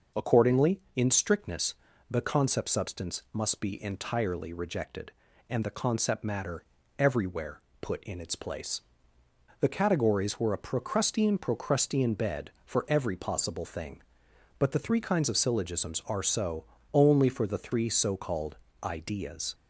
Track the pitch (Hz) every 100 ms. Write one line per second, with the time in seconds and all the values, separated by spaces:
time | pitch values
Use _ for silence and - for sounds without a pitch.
0 | _ 107 - 123 120 127 151 196 _ -
1 | 123 - - 208 - 82 - - _ _
2 | _ 120 - 143 135 - - 101 92 -
3 | 90 - _ 107 107 - 104 - 107 95
4 | - 120 104 87 85 85 87 98 80 85
5 | - _ _ _ _ 120 104 - 127 113
6 | - 110 107 101 90 85 _ _ _ -
7 | 143 127 92 85 78 76 _ _ - 87
8 | - 87 82 - - 71 - - _ _
9 | _ _ _ _ _ _ 139 - 202 170
10 | 113 101 101 - 113 98 - 123 - -
11 | - - 214 202 - 117 - 139 - 139
12 | 123 107 110 73 - _ - 123 - 151
13 | 123 92 - 87 - 90 82 87 78 -
14 | _ _ _ _ _ _ 139 156 - 226
15 | - 175 139 98 131 117 - 87 82 80
16 | - 104 - - 92 80 - - _ 143
17 | 147 143 131 - 107 101 - 123 113 -
18 | 107 95 - 82 78 - - _ - 85
19 | 82 104 73 80 - -